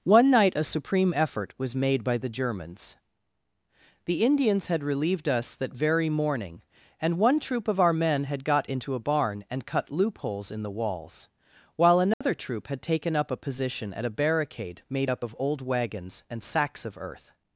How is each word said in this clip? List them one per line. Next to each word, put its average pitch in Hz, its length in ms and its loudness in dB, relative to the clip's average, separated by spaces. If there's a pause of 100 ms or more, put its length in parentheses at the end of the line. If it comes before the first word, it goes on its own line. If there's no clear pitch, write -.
One 233 280 6
night 214 240 6
a 156 80 0
supreme 185 520 0
effort 139 440 -2
was 127 160 -4
made 131 280 2
by 123 140 2
the 123 120 -4
Germans. 107 680 -6 (1080)
The 175 180 0
Indians 240 420 2
had 160 180 -2
relieved 151 460 0
us 120 240 -2
that 127 220 -6
very 156 340 0
morning, 139 540 -2 (360)
and 170 200 0
one 254 200 4
troop 240 280 -4
of 190 120 0
our 175 140 4
men 160 300 2
had 139 200 -6
got 147 240 2
into 135 280 -4
a 123 40 -4
barn 113 480 0
and 131 200 -6
cut - 240 -4
loopholes 135 580 -2
in 110 140 -6
the 104 80 -4
walls, 98 580 -6 (460)
while 175 240 6
another 202 340 0
troop 117 320 -6
had 135 160 -6
taken 160 340 -2
up 147 140 0
a 127 80 -2
position 127 560 -6
at 110 120 -6
a 110 120 -4
barricade 143 720 -2
made 135 220 0
up 123 160 -2
of 113 160 -8
old 139 240 -2
wagons 113 640 -4
and 117 160 -8
sacks - 400 -2
of 101 140 -8
earth. 85 320 -10 (240)